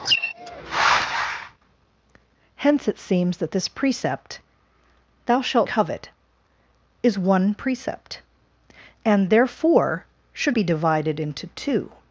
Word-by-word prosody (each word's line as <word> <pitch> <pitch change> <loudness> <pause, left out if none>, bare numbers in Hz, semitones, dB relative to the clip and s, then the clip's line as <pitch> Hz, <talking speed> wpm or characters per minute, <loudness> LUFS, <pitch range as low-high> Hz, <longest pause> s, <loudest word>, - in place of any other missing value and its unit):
Hence 290 -3 +2
it 210 - -1
seems 180 -2 0
that 165 -3 -5
this 190 -2 -1
precept, 265 -3 -3 0.9
"Thou 245 +2 +3
shalt 255 - +2
covet," - - -2 0.9
is 235 -5 +3
one 190 +2 +3
precept; 260 +3 -6 0.8
and, 200 -4 +4
therefore, 250 +8 +3 0.3
should 290 -4 0
be 220 - +2
divided 160 -3 0
into 150 +3 -6
two. 275 +10 -4
200 Hz, 95 wpm, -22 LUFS, 180-250 Hz, 0.9 s, and